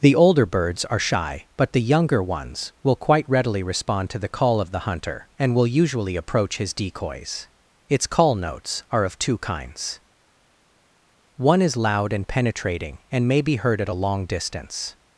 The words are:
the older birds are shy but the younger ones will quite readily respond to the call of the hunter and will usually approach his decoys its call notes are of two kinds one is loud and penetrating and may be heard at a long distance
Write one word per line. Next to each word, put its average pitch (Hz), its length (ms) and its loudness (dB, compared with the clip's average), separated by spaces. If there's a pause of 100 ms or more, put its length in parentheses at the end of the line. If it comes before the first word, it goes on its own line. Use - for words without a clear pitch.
the 139 140 8
older 165 320 6
birds 87 380 0
are 113 120 -2
shy 85 480 -2 (120)
but - 160 0
the 131 80 2
younger 143 420 2
ones 76 580 -8
will 131 140 2
quite 151 340 2
readily 123 320 0
respond 95 480 -4
to 110 100 -8
the 92 120 -6
call 120 280 2
of 90 120 -4
the 95 180 -6
hunter - 380 -8 (100)
and 131 160 0
will 120 140 4
usually 123 480 0
approach 98 420 -2
his 98 160 -4
decoys - 720 -8 (400)
its 139 200 0
call 160 260 4
notes 87 560 -6
are 110 160 2
of - 140 -6
two 120 180 -2
kinds - 640 -8 (1400)
one 156 240 4
is 147 160 2
loud 104 340 0
and 101 160 -2
penetrating 90 720 -4 (120)
and 123 160 0
may 139 140 4
be 147 140 0
heard 110 240 0
at 98 80 -2
a 90 140 -4
long 98 240 0
distance - 720 -8 (220)